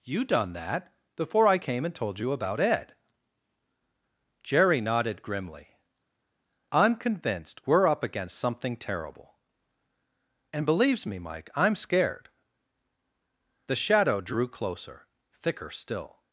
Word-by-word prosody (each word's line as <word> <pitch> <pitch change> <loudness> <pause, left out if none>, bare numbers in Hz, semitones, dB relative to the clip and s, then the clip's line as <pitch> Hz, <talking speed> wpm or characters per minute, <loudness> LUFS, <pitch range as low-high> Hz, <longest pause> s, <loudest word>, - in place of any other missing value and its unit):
"You 185 - -2
done 100 - +1
that, 85 -1 -6 0.2
before 215 +7 +4
I 190 -2 +7
came 135 -6 -3
and 170 - -4
told 105 - -5
you 125 +4 -2
about 140 - -3
Ed?" - - +1 1.5
Jerry 175 -6 +5
nodded 115 0 -1
grimly. 95 -6 -9 0.9
"I'm 225 +3 +6
convinced 180 - -4
we're - - +6
up - - +1
against 90 -3 -5
something 120 0 -3
terrible. - - -8 1.2
And 150 0 -3
believes 235 - +3
me, 100 -3 -6
Mike, 80 -2 -11
I'm 210 +2 +4
scared." 190 - 0 1.4
The - - -1
shadow 205 - +4
drew 120 +3 -2
closer, - - -8 0.3
thicker - - -5
still. - - -8
125 Hz, 120 wpm, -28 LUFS, -, 1.5 s, I